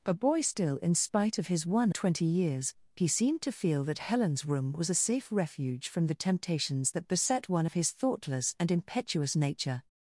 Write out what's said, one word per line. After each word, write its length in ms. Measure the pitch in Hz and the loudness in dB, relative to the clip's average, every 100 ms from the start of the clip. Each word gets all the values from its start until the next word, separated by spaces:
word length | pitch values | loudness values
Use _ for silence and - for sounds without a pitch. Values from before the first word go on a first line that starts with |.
A 120 | - | 0
boy 260 | 180 262 330 | 2 2 2
still, 360 | - 214 165 139 | 0 0 0 0
in 180 | 170 | 2
spite 420 | 170 - 208 208 - | 2 2 2 0 0
of 80 | |
his 220 | 160 175 170 | -2 -2 0
one 260 | 220 233 | 2 2
twenty 320 | - 190 165 | 2 0 2
years, 500 | 165 175 170 131 135 - - - | 2 2 0 0 -4 -8 -20 -2
he 100 | 170 | 0
seemed 340 | - 240 320 | 2 2 0
to 100 | - | -4
feel 320 | - 185 147 | -2 0 2
that 140 | 139 147 | 0 -4
Helen's 460 | - 240 202 139 | -2 0 2 0
room 280 | 147 143 131 | 0 -2 -2
was 160 | 151 165 | -2 0
a 60 | |
safe 360 | 180 - 254 - | 0 0 -2 0
refuge 560 | 208 160 - 131 127 - | -2 -2 -4 -4 -4 -4
from 200 | 180 165 | 0 0
the 80 | |
temptations 760 | 160 190 185 - 160 - 135 131 | 0 0 0 0 -2 0 -2 -2
that 160 | 170 170 | -4 -2
beset 400 | 180 - 254 247 | -2 2 -2 0
one 180 | 180 | 0
of 120 | 165 | 2
his 160 | 175 165 | 0 -2
thoughtless 640 | - 262 - - 131 127 - | 0 -2 0 -2 -2 -2 -2
and 120 | 175 | 2
impetuous 680 | 175 - 247 - 165 143 160 | 2 0 -6 -2 -2 0 2
nature. 460 | 143 - 139 127 _ _ | 0 0 -4 -4 _ _